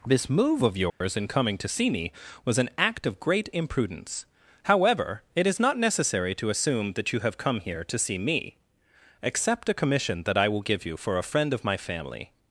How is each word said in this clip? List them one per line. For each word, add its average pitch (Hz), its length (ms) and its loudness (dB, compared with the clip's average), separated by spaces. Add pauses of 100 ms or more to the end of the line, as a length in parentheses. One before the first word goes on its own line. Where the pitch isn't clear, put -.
This 123 240 4
move 262 340 2
of 101 140 2
yours 92 380 -2
in 104 120 -2
coming 113 320 0
to - 80 -6
see 240 220 0
me 85 220 -2 (320)
was 120 140 2
an 123 200 0
act 214 280 0
of 110 140 -2
great 196 340 0
imprudence; 135 720 -4 (380)
however, 190 580 4 (140)
it 180 100 4
is 196 140 2
not 262 180 2
necessary 107 560 0
to 110 160 -2
assume 107 440 0
that - 200 -2
you 120 60 0
have 107 180 -2
come 123 220 0
here 92 240 -6
to 117 160 -4
see 98 180 -2
me; 131 400 -4 (640)
accept - 480 0
a 208 60 0
commission 135 480 0
that 98 160 2
I 104 100 4
will 104 140 -2
give 101 240 0
you 80 100 -6
for 95 220 0
a - 40 -2
friend 151 300 0
of 113 100 -4
my 98 140 0
family. 69 540 -8 (180)